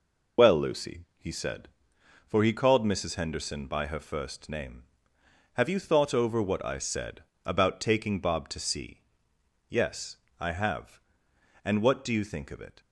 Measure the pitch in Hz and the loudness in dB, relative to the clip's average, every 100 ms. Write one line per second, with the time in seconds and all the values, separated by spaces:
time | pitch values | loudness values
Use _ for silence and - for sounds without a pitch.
0 | _ _ _ - 120 80 69 58 - 85 | _ _ _ 8 8 8 0 -6 -10 -14
1 | - _ 82 - 71 50 - _ _ _ | -20 _ -10 -8 -8 -8 -14 _ _ _
2 | _ - _ 107 110 113 131 131 110 95 | _ -20 _ 2 2 4 6 6 4 -2
3 | 85 - 80 78 - 76 69 76 73 78 | -4 -4 -4 -4 -6 -8 -6 -4 -4 -8
4 | - 78 65 - - 76 67 60 - _ | -6 -8 -8 -12 -10 -10 -10 -14 -20 _
5 | _ _ _ _ _ - 123 190 - 151 | _ _ _ _ _ -4 -2 -2 2 2
6 | 143 127 117 113 95 90 62 67 - 69 | 4 2 0 0 -2 -2 -4 -6 -6 -6
7 | 58 - _ _ - 92 95 - - 110 | -8 -14 _ _ -4 2 2 2 0 0
8 | 110 98 87 80 73 - - 76 62 - | 0 -2 0 -2 -4 -10 -6 -6 -8 -18
9 | _ _ _ _ _ _ _ 117 90 - | _ _ _ _ _ _ _ -2 -2 -4
10 | - - _ _ 85 85 104 65 - - | -14 -14 _ _ -6 -2 -2 -2 -10 -20
11 | _ _ _ _ _ _ - 104 113 131 | _ _ _ _ _ _ -2 4 4 2
12 | - 113 101 80 69 58 50 - _ | -2 -2 -2 -8 -10 -14 -16 -20 _